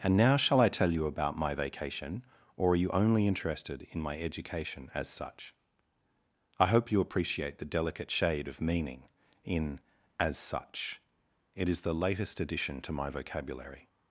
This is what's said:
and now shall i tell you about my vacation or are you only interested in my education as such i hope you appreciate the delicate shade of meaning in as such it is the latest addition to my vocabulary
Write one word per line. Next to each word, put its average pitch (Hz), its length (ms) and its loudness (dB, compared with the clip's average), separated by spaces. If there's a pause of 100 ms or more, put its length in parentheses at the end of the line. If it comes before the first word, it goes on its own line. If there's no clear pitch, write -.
and 95 140 6
now 123 180 8
shall 139 240 4
i 117 100 8
tell 87 220 2
you 80 140 0
about 73 320 -2
my 76 160 0
vacation 71 720 -6 (320)
or 90 140 4
are 90 120 4
you 90 60 0
only 104 380 4
interested 80 640 -2
in 82 100 -4
my 76 160 -4
education 78 800 -6
as 71 120 -2
such - 460 -12 (1040)
i 92 80 8
hope 113 240 4
you 101 100 6
appreciate 80 580 -2
the 78 60 -8
delicate 82 440 -2
shade 76 380 0
of 69 120 -10
meaning 78 500 -2 (340)
in 76 360 -2 (400)
as 80 200 0
such - 600 -6 (520)
it 92 160 0
is 87 120 0
the 85 120 -2
latest 95 460 -2
addition 76 420 -4
to - 100 -8
my 71 200 -4
vocabulary 67 800 -8 (200)